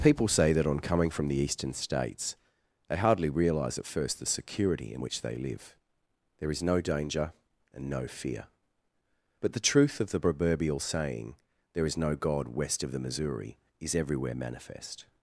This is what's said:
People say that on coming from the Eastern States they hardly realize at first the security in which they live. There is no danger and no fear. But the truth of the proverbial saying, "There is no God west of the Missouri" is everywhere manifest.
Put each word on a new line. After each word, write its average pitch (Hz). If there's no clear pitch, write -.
People 143
say 80
that 78
on 73
coming 85
from 76
the 69
Eastern 69
States -
they -
hardly 95
realize 76
at -
first -
the -
security 69
in 62
which -
they 58
live. 62
There 78
is 78
no 90
danger 76
and 67
no 64
fear. 57
But 104
the 120
truth -
of 107
the 90
proverbial 80
saying, 62
"There 80
is 76
no 78
God 71
west 71
of 64
the 65
Missouri" 64
is 80
everywhere 67
manifest. -